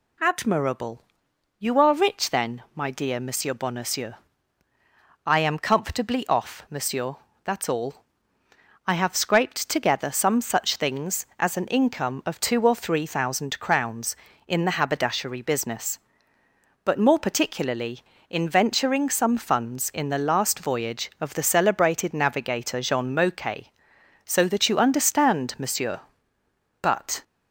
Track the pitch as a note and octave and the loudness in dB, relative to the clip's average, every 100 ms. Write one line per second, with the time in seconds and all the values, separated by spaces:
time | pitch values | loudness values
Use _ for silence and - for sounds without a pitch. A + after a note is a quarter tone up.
0 | _ _ E4 F4+ A3+ E3 C3+ B2+ A#2 A#2 | _ _ -2 0 0 2 0 -2 -8 -10
1 | _ _ _ _ _ _ G#3+ B3+ D4+ D4+ | _ _ _ _ _ _ 0 4 4 6
2 | G4 - - C3 A#2 A#2+ - D#3 C#3 C3+ | 2 0 -2 0 -2 -6 -12 -6 -6 -4
3 | C#3 B2 B2+ - C#3+ B2+ C3 A#2+ A#2+ - | -4 -2 -4 -4 -4 -4 -4 -4 -6 -6
4 | A2+ - _ _ _ _ _ _ _ _ | -6 -12 _ _ _ _ _ _ _ _
5 | _ _ - D#3 D#3 D3+ - A3+ A3 - | _ _ 2 2 2 0 2 2 2 -4
6 | A3 B3 - B2+ - - - C#3+ - C3 | -2 -2 2 0 0 -18 -12 -6 -4 -4
7 | B2+ C#3 _ _ - G3 - A#2+ B2 - | -4 -8 _ _ -8 -4 -2 -2 -4 -10
8 | _ _ _ _ _ _ _ _ - F3 | _ _ _ _ _ _ _ _ -2 0
9 | F#3 - - G#3+ B3+ - - D#4 G3 C#3 | 0 0 4 4 4 -6 -4 0 2 2
10 | C#3+ - G3 A#3 - - - - D3 C3+ | 0 0 2 2 2 -2 0 -2 -2 -2
11 | D#3+ - - - F3 - - B3+ B3+ - | -4 -6 -8 -4 -2 -2 -2 2 0 0
12 | B2+ C3+ - E3 - A#3+ A#3 - - D#3+ | -4 -4 -8 -4 -2 2 2 2 -2 -2
13 | D#3+ D3 B2+ C3 C#3+ - - D#3 A#2 A2+ | -2 -4 -2 -4 -6 -6 0 0 0 -6
14 | A#2 - - _ - F3 F3 E3+ C#3+ D3 | -8 -8 -18 _ -4 0 0 0 0 0
15 | A#2+ - C3 B2 A#2+ D3 A#2+ A2+ - - | 0 -2 -6 -6 -2 -2 -2 -6 -8 -10
16 | _ _ _ _ _ _ _ _ - - | _ _ _ _ _ _ _ _ -2 2
17 | A3 D#4+ F#3+ - - - C3+ A#2 A#2 B2 | 4 4 2 0 -2 -2 -4 -2 -6 -8
18 | _ _ _ E3+ E3 F#3 A3 - C4+ C4+ | _ _ _ -4 2 4 4 2 0 0
19 | C#4+ - A#3 A#3+ - B2 A#2 B2+ - - | 0 0 0 0 0 0 0 -6 -6 -4
20 | C#3+ C#3 D3 F3 G#3 - D3 B2 A2+ A#2 | -2 0 2 2 2 -2 -2 -2 -4 -6
21 | - _ D#3 - - F3 G3 G3 E3 E3 | -10 _ -6 -2 2 4 4 4 2 2
22 | F3 D3+ C#3+ C#3 B2 A#2+ - B2+ B2+ C3 | -4 0 0 0 -4 -4 -4 -4 0 0
23 | B2+ C#3 F3+ - A#2+ G#2 - _ _ _ | 0 2 0 0 -8 -8 -14 _ _ _
24 | _ _ - - F3+ G3+ - G#3 B3+ C#4 | _ _ -2 2 2 2 2 4 4 4
25 | - - C#4+ E3+ B2+ - C3+ - B2 F#2+ | 2 4 4 4 -2 -6 -6 -2 -4 -4
26 | - _ _ _ _ _ _ _ - - | -12 _ _ _ _ _ _ _ 0 0
27 | - - _ _ _ | -4 -8 _ _ _